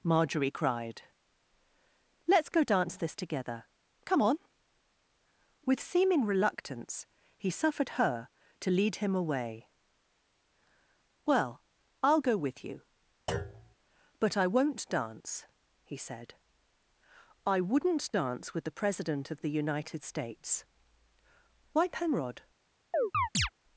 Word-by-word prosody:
Marjorie 160 Hz, -4 st, +3 dB
cried. 120 Hz, -7 st, -2 dB, 1.2 s
"Let's 350 Hz, -3 st, +6 dB
go 330 Hz, -2 st, +5 dB
dance 185 Hz, -, +2 dB
this 165 Hz, -3 st, -4 dB
together. 130 Hz, -, -5 dB, 0.4 s
Come 375 Hz, -, +3 dB
on!" 230 Hz, +9 st, +4 dB, 1.2 s
With 265 Hz, -2 st, +3 dB
seeming 360 Hz, -7 st, +4 dB
reluctance, 200 Hz, 0 st, -1 dB, 0.3 s
he 190 Hz, -, -1 dB
suffered 290 Hz, -, 0 dB
her 120 Hz, -, +1 dB, 0.3 s
to 185 Hz, -, +1 dB
lead 195 Hz, +2 st, +3 dB
him 200 Hz, -2 st, 0 dB
away. 130 Hz, -10 st, -2 dB, 1.5 s
"Well, -, -, +2 dB, 0.4 s
I'll 300 Hz, +3 st, +6 dB
go 250 Hz, -5 st, +3 dB
with 140 Hz, -9 st, -4 dB
you; -, -, -9 dB, 1.4 s
but 215 Hz, -2 st, +2 dB
I 190 Hz, -2 st, +4 dB
won't 255 Hz, +4 st, +2 dB
dance," 110 Hz, -2 st, -3 dB, 0.4 s
he -, -, -9 dB
said -, -, -10 dB, 1.1 s
"I 195 Hz, -2 st, +4 dB
wouldn't 290 Hz, -, +2 dB
dance 130 Hz, -, -2 dB
with 165 Hz, -, -2 dB
the 160 Hz, -, -8 dB
President 165 Hz, -9 st, -1 dB
of 155 Hz, -1 st, -7 dB
the 155 Hz, -, -2 dB
United 150 Hz, 0 st, -2 dB
States" -, -, -3 dB, 1.1 s
"Why, 335 Hz, +3 st, +4 dB
Penrod?" 335 Hz, -2 st, -2 dB
185 Hz, 105 wpm, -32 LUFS, -, 1.5 s, Let's